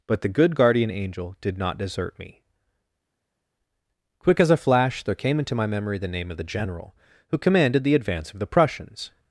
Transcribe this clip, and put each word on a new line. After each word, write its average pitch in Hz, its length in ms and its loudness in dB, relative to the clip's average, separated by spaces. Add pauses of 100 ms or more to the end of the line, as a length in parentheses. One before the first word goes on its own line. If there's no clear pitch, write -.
But 110 140 0
the 107 80 -2
good 151 260 2
guardian 120 360 4
angel 92 500 -8
did 95 160 -4
not 92 200 -4
desert - 400 -6
me. - 240 -18 (1800)
Quick 180 220 2
as 165 100 4
a 160 60 8
flash 127 460 2
there 101 120 -4
came 143 240 -2
into 135 160 -4
my 110 120 0
memory 104 320 -4
the 92 100 -4
name 87 220 -6
of 82 60 -8
the 82 80 -8
general 95 500 -8 (340)
who 156 100 -4
commanded 139 440 4
the 143 120 2
advance 92 380 -2
of 98 60 -16
the 104 80 -4
Prussians. - 640 0 (200)